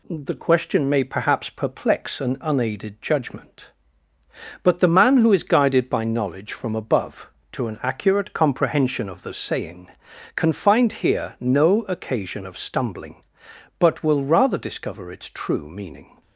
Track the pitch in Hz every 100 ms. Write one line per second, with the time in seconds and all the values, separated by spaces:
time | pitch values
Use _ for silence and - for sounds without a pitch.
0 | _ 160 143 139 - 165 - 165 139 143
1 | 131 131 135 139 - - 131 - - -
2 | - - 131 131 160 139 117 104 107 101
3 | - 151 120 - - - - _ _ _
4 | _ _ _ - - - 180 175 175 175
5 | 233 269 226 190 - 156 139 127 123 117
6 | 113 113 101 90 104 - 120 110 110 143
7 | 82 - - _ _ - 117 110 127 -
8 | 196 196 190 - 151 127 127 139 127 -
9 | 101 92 95 95 - 147 90 90 90 _
10 | - - - - 165 147 202 226 240 -
11 | 165 95 85 - 123 135 160 208 208 180
12 | - 120 95 110 95 - - 135 123 82
13 | 78 - _ _ - - - _ 170 156
14 | 156 147 139 170 262 170 110 - 113 98
15 | 90 90 - - - 123 76 92 92 71
16 | - _ _